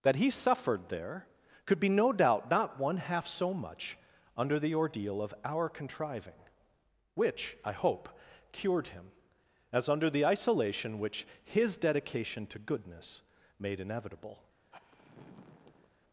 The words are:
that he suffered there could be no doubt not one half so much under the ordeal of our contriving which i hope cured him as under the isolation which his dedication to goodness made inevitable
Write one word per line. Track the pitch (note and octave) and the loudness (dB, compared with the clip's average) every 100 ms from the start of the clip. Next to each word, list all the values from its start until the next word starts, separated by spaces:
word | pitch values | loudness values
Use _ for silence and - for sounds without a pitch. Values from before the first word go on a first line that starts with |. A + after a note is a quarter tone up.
that | C3+ | 4
he | C3+ C4 | 4 2
suffered | - B3+ B3 - G#2 F2+ | 2 2 2 2 -2 -2
there | F2 F2+ F3 - _ _ - | -6 -6 -10 -14 _ _ -18
could | - F3 | 0 2
be | G3 | 4
no | G3 A#3+ | 4 4
doubt | G3+ C#3+ A2+ A#2+ | 6 6 6 4
not | F3+ G#3+ C3+ | 2 2 -2
one | C#3 F3+ | -2 -2
half | D3 F3 - | -2 -4 -4
so | - F3+ | -4 -2
much | F#3 E2+ - - - _ _ _ | -2 -8 -8 -10 -12 _ _ _
under | - C3+ D3 | -4 0 2
the | D3+ | 2
ordeal | D#3+ D#3+ A2+ G2+ G2+ | 0 0 -2 -4 -2
of | G#2 - | -4 -6
our | C3 D#3 D#3+ | -4 -2 -4
contriving | - C#3 - D3+ A#2+ F#2 - - _ _ _ _ _ _ | -6 -12 -8 -6 -6 -10 -20 -20 _ _ _ _ _ _
which | - A3+ - - - | 0 0 0 -10 -6
i | G#2+ | -8
hope | G2+ F3 F#2+ - - - - _ | 2 2 2 -8 -20 -20 -20 _
cured | - G3 F3+ - | -2 2 2 0
him | F2+ F#2 - _ _ _ _ _ | -14 -18 -20 _ _ _ _ _
as | B2 B2+ | 0 2
under | D3 D#3+ | 2 4
the | C#3+ | 4
isolation | D3 G#3 - F#3 G#2+ G2 A2+ A2 | 4 4 2 4 2 0 -6 -4
which | G#2+ - - - | -4 -4 -10 -20
his | - G#3 A#3 F3 | -2 2 2 2
dedication | E3 C#3+ - B2+ A2 - G#2 | 2 0 -2 -6 -4 -6 -10
to | A2 | -12
goodness | G#2+ C3+ F#2 E2 - - _ _ _ _ | -4 -4 -4 -14 -12 -12 _ _ _ _
made | G2+ F#2+ | -4 -4
inevitable | F#2+ A2+ G#2 - G#2+ G#2+ _ _ _ - _ _ - - - - - - - _ _ _ _ | -4 -6 -8 -14 -16 -18 _ _ _ -20 _ _ -20 -20 -20 -20 -20 -20 -20 _ _ _ _